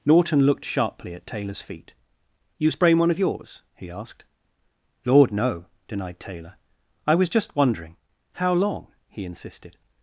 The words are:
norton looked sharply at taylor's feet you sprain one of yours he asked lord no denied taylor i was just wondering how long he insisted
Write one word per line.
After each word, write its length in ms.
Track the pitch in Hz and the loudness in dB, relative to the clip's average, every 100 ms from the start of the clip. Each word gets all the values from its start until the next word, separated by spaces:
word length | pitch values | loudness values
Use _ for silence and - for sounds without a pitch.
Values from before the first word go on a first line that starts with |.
norton 360 | 143 165 170 147 | 6 4 4 2
looked 200 | 139 139 | 2 0
sharply 480 | - - 113 - - | -4 -4 -4 -4 -12
at 140 | 87 - | -12 -10
taylor's 340 | 107 101 101 | -8 -8 -10
feet 320 | - 85 - _ _ _ _ _ _ _ | -12 -16 -16 _ _ _ _ _ _ _
you 140 | 156 | -2
sprain 300 | - 175 165 | 2 2 4
one 120 | 170 | 2
of 80 | 165 | 0
yours 440 | 185 98 - - _ | -2 -4 -12 -20 _
he 160 | _ 90 | _ -12
asked 340 | 90 113 - _ _ _ _ _ _ _ _ | -10 -12 -18 _ _ _ _ _ _ _ _
lord 260 | 123 139 135 | 4 6 6
no 360 | 104 120 87 87 _ - | 4 -2 -2 -10 _ -10
denied 320 | 104 92 90 | -8 -8 -10
taylor 380 | - 87 82 - _ _ _ _ - | -12 -12 -14 -20 _ _ _ _ 0
i 80 | |
was 140 | 170 180 | 0 2
just 280 | 226 - - | -2 -2 0
wondering 400 | 135 92 80 - _ _ _ | 0 0 -8 -20 _ _ _
how 180 | - 180 | -6 -2
long 360 | 175 202 104 85 _ _ | 0 0 -4 -12 _ _
he 160 | - | -10
insisted 520 | 92 87 - - 87 _ _ _ | -10 -10 -14 -16 -20 _ _ _